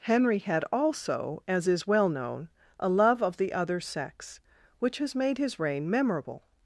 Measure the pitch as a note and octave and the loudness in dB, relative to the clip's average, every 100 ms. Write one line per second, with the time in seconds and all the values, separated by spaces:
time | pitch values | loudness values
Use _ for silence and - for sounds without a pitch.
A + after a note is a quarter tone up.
0 | - A#3 B3 G#3 G3+ D#3+ - B3 D#4 D4 | 2 2 4 0 0 -2 0 0 0 0
1 | - B2+ C3 D3+ - F#3 F3 F3 G3 G#3+ | -4 -4 -4 -8 -2 0 2 0 2 4
2 | F#3+ C#3+ A#2+ B2 E3 _ _ - F#3+ F#3 | 4 0 -4 -6 -10 _ _ -4 0 6
3 | A3 A#3+ F#3 C#4 F#3+ - E3+ F3+ - D#3+ | 6 4 0 0 -2 -2 -2 -4 -4 -8
4 | C3+ - - - _ _ _ _ B3 - | -8 -10 -18 -18 _ _ _ _ -4 -2
5 | C#4+ B3+ C4+ C4+ C#4 - D#3 C#3+ D#3 A#3 | -4 0 -2 0 -2 -2 -2 -2 0 0
6 | C4+ E3 B2+ A#2+ _ _ | 0 -2 -6 -14 _ _